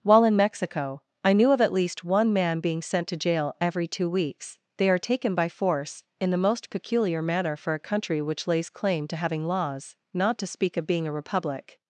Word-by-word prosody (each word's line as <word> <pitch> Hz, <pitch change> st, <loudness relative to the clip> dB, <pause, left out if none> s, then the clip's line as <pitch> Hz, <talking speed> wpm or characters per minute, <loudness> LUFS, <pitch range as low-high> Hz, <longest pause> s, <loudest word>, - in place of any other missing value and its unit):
While 215 Hz, +2 st, +9 dB
in 225 Hz, -2 st, +5 dB
Mexico 160 Hz, -9 st, 0 dB, 0.2 s
I 195 Hz, 0 st, +6 dB
knew 230 Hz, +7 st, +7 dB
of 275 Hz, -3 st, +5 dB
at 225 Hz, -, +5 dB
least 180 Hz, -1 st, -1 dB
one 205 Hz, +5 st, +3 dB
man 170 Hz, -4 st, +1 dB
being 165 Hz, -1 st, -2 dB
sent 175 Hz, 0 st, -2 dB
to 175 Hz, -, -4 dB
jail 155 Hz, -2 st, 0 dB
every 175 Hz, 0 st, 0 dB
two 175 Hz, +1 st, -2 dB
weeks; 170 Hz, -6 st, -4 dB, 0.2 s
they 195 Hz, -1 st, +3 dB
are 185 Hz, -, +5 dB
taken 240 Hz, +1 st, -1 dB
by 170 Hz, -1 st, +2 dB
force, 170 Hz, -5 st, -2 dB, 0.2 s
in 185 Hz, -1 st, 0 dB
the 180 Hz, -, +1 dB
most 205 Hz, +6 st, 0 dB
peculiar 195 Hz, -4 st, -1 dB
manner 165 Hz, -1 st, -1 dB
for 155 Hz, +1 st, -3 dB
a -, -, -7 dB
country 180 Hz, -4 st, -2 dB
which 155 Hz, +2 st, -4 dB
lays 165 Hz, -1 st, 0 dB
claim 175 Hz, -7 st, -2 dB
to 165 Hz, -, -5 dB
having 160 Hz, -1 st, -3 dB
laws, 165 Hz, -6 st, -3 dB, 0.2 s
not 205 Hz, +5 st, 0 dB
to 195 Hz, -, -4 dB
speak 185 Hz, 0 st, -2 dB
of 165 Hz, -2 st, -2 dB
being 170 Hz, -3 st, 0 dB
a 155 Hz, -, -4 dB
republic. 150 Hz, -2 st, -5 dB
175 Hz, 215 wpm, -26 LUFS, 160-195 Hz, 0.2 s, While